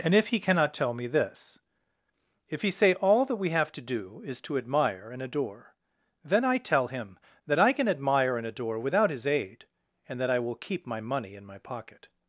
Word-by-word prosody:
And 170 +4 +4
if 215 0 +6
he 230 -2 +1
cannot 165 -6 +3
tell 125 -5 -1
me 120 +1 -6
this; - - -2 0.9
if 155 - -6
he 200 - +1
say, 195 0 +6
All 205 +7 +4
that 260 -2 -2
we 190 -5 -2
have 155 -2 +1
to - - -10
do 115 -6 -7
is 130 -3 -4
to 145 - -4
admire 120 -5 -1
and 125 +1 -10
adore; 130 -5 -6 0.5
then 210 +7 +2
I 255 0 +3
tell 145 - +1
him, 120 -7 -9 0.3
that 145 -1 +2
I 255 - +7
can 275 -5 -1
admire 135 -6 +2
and 115 - -6
adore 115 -1 -5
without 195 - +2
his 130 -4 -6
aid, 145 -9 -2 0.4
and 130 -1 -8
that 130 0 -1
I 125 -1 +2
will 120 -1 -4
keep 185 -7 -7
my 115 -2 -6
money 110 -4 -5
in 100 0 -17
my 100 0 -16
pocket." - - -13
135 Hz, 215 wpm, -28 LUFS, 120-185 Hz, 0.9 s, I